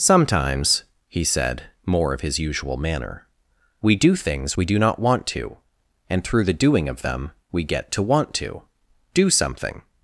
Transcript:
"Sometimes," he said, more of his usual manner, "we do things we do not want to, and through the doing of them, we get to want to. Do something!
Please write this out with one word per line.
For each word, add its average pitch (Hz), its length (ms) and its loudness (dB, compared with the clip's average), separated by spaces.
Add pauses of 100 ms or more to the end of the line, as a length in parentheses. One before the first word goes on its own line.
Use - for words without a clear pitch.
"Sometimes," 73 800 2 (260)
he 87 140 -4
said, 62 420 -2 (200)
more 85 260 2
of 67 100 -6
his 73 180 -4
usual 71 360 -4
manner, 69 520 -6 (560)
"we 107 120 6
do 170 200 4
things 71 420 -4
we 95 80 0
do 101 160 2
not 110 180 2
want 120 280 0
to, - 320 -8 (520)
and 92 140 0
through 113 220 0
the 90 80 2
doing 104 340 2
of 64 140 -8
them, 65 300 -6 (200)
we 87 120 -2
get - 280 -4
to 101 100 -2
want 131 340 0
to. - 260 -8 (520)
Do 190 160 4
something! - 520 -2 (220)